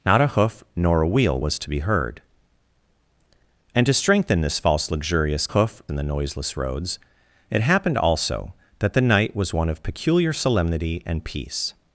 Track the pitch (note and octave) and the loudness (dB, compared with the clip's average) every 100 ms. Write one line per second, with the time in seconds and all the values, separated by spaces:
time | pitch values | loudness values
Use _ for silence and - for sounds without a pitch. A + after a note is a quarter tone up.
0 | G2+ G#2+ C#3+ - A2 - _ - F2 E2 | 4 4 4 2 0 -2 _ 0 2 4
1 | D#2+ A#2+ G#2+ C2+ D2 - - D2 F2 G2+ | 2 2 2 0 -2 -4 -6 -6 -2 -2
2 | A#1+ - _ _ _ _ _ _ _ _ | -2 -8 _ _ _ _ _ _ _ _
3 | _ _ _ _ _ _ _ B2 B2 C3 | _ _ _ _ _ _ _ 0 2 2
4 | - G3+ F#3 F2+ D2+ - E2 D2+ - D#2+ | 2 2 2 0 0 0 2 2 0 -4
5 | D2 E2 D2+ D2+ - G#2 A2 - - C#2+ | 0 0 0 -2 0 0 0 -4 -8 -6
6 | D2 D2 C#2+ - C#2 - C2 C2+ F2+ - | -2 -2 -4 -6 -8 -6 -6 -4 -8 -10
7 | _ _ _ _ _ G2+ A#2 F#3+ G3 B2+ | _ _ _ _ _ -2 2 2 0 0
8 | E2 E2 - A1+ G1+ - _ _ G2+ C3 | 2 0 -2 -6 -8 -16 _ _ 0 2
9 | B2+ G#2 A2 G2+ F#2 E2 E2 D#2 - - | 4 2 2 -2 -4 0 -2 -2 -6 -4
10 | - F3 E3 D3+ C3+ G#2+ E2+ E2 E2 E2 | 0 2 0 -2 0 2 2 0 -2 -4
11 | - D#2+ - D2 - - - - _ | -4 -6 -4 -8 -8 -8 -8 -10 _